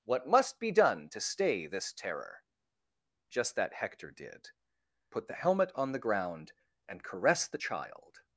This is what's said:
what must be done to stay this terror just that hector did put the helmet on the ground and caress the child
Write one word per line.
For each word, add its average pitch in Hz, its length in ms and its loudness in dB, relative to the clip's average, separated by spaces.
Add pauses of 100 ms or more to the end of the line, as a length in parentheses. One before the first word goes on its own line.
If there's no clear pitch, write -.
what 123 240 0
must 247 320 4
be 226 120 -2
done 143 380 6
to - 100 -10
stay 107 480 0
this 92 260 -6
terror 65 500 -8 (840)
just - 260 -2
that 104 200 0
hector - 360 -8
did - 380 -16 (600)
put - 180 -6
the - 60 -10
helmet 185 420 2
on 135 160 -2
the 135 80 -4
ground 90 540 -2 (340)
and 92 160 -12
caress 123 440 2
the - 100 -8
child - 680 -8 (140)